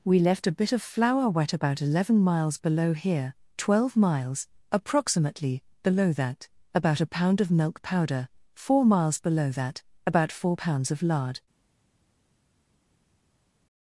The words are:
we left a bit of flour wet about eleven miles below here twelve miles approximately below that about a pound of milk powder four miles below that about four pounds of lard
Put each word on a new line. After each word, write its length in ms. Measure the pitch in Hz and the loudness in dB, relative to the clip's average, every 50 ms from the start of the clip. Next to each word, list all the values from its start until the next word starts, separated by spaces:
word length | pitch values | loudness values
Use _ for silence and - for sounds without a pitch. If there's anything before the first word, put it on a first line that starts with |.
| _ | _
we 140 | 190 185 | 4 4
left 300 | 180 170 175 185 - - | 4 4 4 2 0 -2
a 40 | 190 | -4
bit 200 | 160 - 214 - | -2 -2 -2 -2
of 100 | 254 220 | -2 -4
flour 480 | - - - 226 233 240 262 269 262 226 | -6 -6 -2 0 0 0 2 0 0 0
wet 240 | 170 165 151 - - | 0 0 -2 -2 -2
about 260 | 156 - 143 139 - | -2 -2 -2 -2 -2
eleven 380 | 147 143 151 170 196 - 226 | -2 0 0 0 2 2 4
miles 400 | 214 190 180 170 165 156 156 147 | 4 4 4 2 0 0 -2 -4
below 360 | - - 165 156 160 165 170 160 | -2 -2 -2 0 2 0 0 -2
here 420 | 156 - 190 175 143 131 131 - _ - _ _ | -2 -2 -2 -2 -2 -4 -6 -10 _ -20 _ _
twelve 400 | - - - 202 214 240 269 - | -6 0 2 2 2 2 2 2
miles 520 | 226 208 180 156 135 127 127 135 - - _ - - - _ | 2 2 4 2 0 -2 -4 -6 -8 -10 _ -18 -20 -6 _
approximately 920 | - 208 _ - - 294 - - - 180 151 147 - - 147 135 127 135 _ - - _ - | -4 -4 _ 0 -2 -2 0 0 0 0 0 -2 -2 -4 -4 -4 -4 -6 _ -18 -20 _ -2
below 280 | 190 185 190 196 180 151 | 0 0 2 2 0 0
that 340 | 143 131 123 131 _ - _ _ - - _ - | 0 -2 -4 -4 _ -16 _ _ -20 -20 _ -2
about 280 | 175 160 165 151 143 | 0 2 2 2 2
a 60 | 165 | -2
pound 320 | - - 170 180 185 196 196 | -2 -2 0 2 2 2 2
of 120 | 214 170 | 2 2
milk 320 | 180 160 156 156 - - - | 2 2 2 0 -4 -10 -10
powder 440 | - 185 180 165 147 139 127 127 - _ - - _ _ | -4 -2 -2 0 0 -2 -4 -6 -8 _ -20 -20 _ _
four 280 | - - - 269 277 262 | -16 -2 2 2 4 6
miles 360 | 220 208 180 160 156 151 - | 4 4 4 2 0 -2 -2
below 320 | - 170 160 156 147 135 | -2 -2 0 0 0 -2
that 320 | 127 135 131 127 - - _ - - - _ | -2 -4 -6 -6 -8 -12 _ -20 -20 -8 _
about 240 | 180 165 175 156 151 | 0 2 2 0 0
four 260 | - - - 180 175 | -4 -4 -2 -2 -2
pounds 380 | - - 170 147 135 131 - | -2 -2 -2 -2 -2 -2 -4
of 100 | 151 147 | -4 -2
lard 380 | 175 170 160 147 131 127 131 - _ _ _ _ _ _ _ _ _ _ _ _ _ _ _ _ _ _ _ _ _ _ _ _ _ _ _ _ _ _ _ _ _ _ _ _ _ _ _ _ _ _ _ _ _ _ _ _ | -2 -2 -2 -2 -4 -6 -8 -12 _ _ _ _ _ _ _ _ _ _ _ _ _ _ _ _ _ _ _ _ _ _ _ _ _ _ _ _ _ _ _ _ _ _ _ _ _ _ _ _ _ _ _ _ _ _ _ _